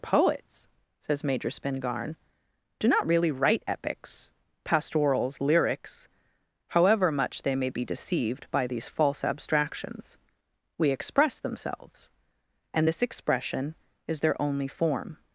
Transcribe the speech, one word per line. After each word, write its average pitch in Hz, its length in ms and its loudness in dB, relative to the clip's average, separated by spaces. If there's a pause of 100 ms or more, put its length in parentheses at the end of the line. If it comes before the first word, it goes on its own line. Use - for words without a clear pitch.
"Poets," - 640 0 (340)
says - 220 -2
Major 131 260 -2
Spingarn, 127 640 -4 (640)
"do 214 80 2
not 370 180 4
really 170 260 4
write 139 360 2
epics, - 680 -8 (300)
pastorals, 139 800 0
lyrics, 139 680 0 (600)
however 185 420 4
much 139 320 -2
they 135 140 0
may 131 140 0
be 123 140 -4
deceived 127 680 -4
by 135 140 0
these 123 220 -6
false 143 360 0
abstractions; - 920 -4 (600)
we 151 120 4
express - 500 2
themselves, - 680 -8 (640)
and 160 140 2
this 160 160 0
expression 139 760 -2 (320)
is 156 120 -2
their 156 220 0
only 139 260 0
form. 151 500 -2 (160)